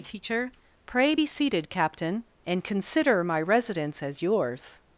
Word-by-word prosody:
teacher 230 +4 -4 0.3
Pray 265 +5 +4
be 310 -1 +3
seated, 275 - 0
Captain, 165 +5 -1 0.2
and 180 +1 -1
consider 215 - +2
my 165 -2 0
residence 180 -7 +1
as 140 +2 -7
yours." 170 - -1
195 Hz, 135 wpm, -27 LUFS, 160-245 Hz, 0.3 s, Pray